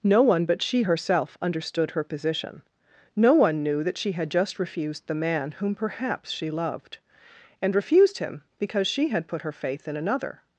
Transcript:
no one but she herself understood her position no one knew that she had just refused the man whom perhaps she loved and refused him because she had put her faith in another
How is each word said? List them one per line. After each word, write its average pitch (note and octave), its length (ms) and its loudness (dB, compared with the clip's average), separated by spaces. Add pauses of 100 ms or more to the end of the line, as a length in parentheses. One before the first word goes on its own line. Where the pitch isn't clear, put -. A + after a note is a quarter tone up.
no G#3 180 6
one F3+ 240 4
but E3+ 160 0
she B3 220 0
herself F3 600 0
understood D#3+ 480 -2
her D#3 140 -4
position - 580 -6 (520)
no A3+ 200 6
one E3 280 4
knew D3 220 0
that F3 140 -2
she G3+ 140 -2
had D#3+ 180 -4
just F3+ 280 0
refused D3+ 480 -6
the D#3+ 80 -4
man D#3 380 -2
whom G3+ 220 -4
perhaps A3 560 -6
she D#3+ 200 -6
loved D#3 480 -6 (640)
and G3 140 0
refused F#4 440 4
him - 240 -8 (160)
because G3+ 300 -2
she D4 200 -2
had F3+ 200 -2
put E3 140 -6
her D#3 100 -6
faith C#3 340 -6
in D3 100 -6
another F#3+ 460 -4 (160)